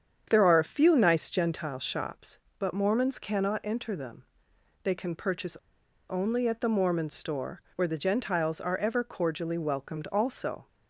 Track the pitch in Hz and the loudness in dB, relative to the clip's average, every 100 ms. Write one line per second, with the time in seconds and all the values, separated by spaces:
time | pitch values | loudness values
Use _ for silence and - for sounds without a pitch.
0 | _ _ _ 220 190 165 156 - 320 311 | _ _ _ 6 8 6 4 2 4 6
1 | 185 165 - - 170 156 156 135 - 156 | 6 4 0 0 0 -2 -6 -6 -6 -6
2 | - - - - _ _ 190 202 202 226 | -6 -10 -18 -20 _ _ -4 0 2 2
3 | 262 254 - 208 196 214 208 233 - 180 | 0 -2 -4 0 0 -2 -4 -4 -4 -6
4 | 127 123 - _ _ _ _ _ 196 180 | -6 -12 -20 _ _ _ _ _ -4 -2
5 | 175 165 202 175 175 - _ _ _ _ | -4 -4 -4 -4 -6 -10 _ _ _ _
6 | _ 185 202 240 240 226 233 214 185 170 | _ -2 0 0 0 0 0 2 2 2
7 | 156 - - 143 131 - _ - 175 156 | -2 -6 -4 -4 -4 -8 _ -4 -2 0
8 | 185 220 - 175 160 160 180 185 214 240 | 0 -2 0 0 0 -2 -4 -2 0 -2
9 | 240 - 170 156 165 170 151 139 - 156 | -4 -2 -2 0 -4 -2 -2 -2 -4 -10
10 | 151 202 247 - 143 101 - _ | -2 0 0 -2 -6 -6 -14 _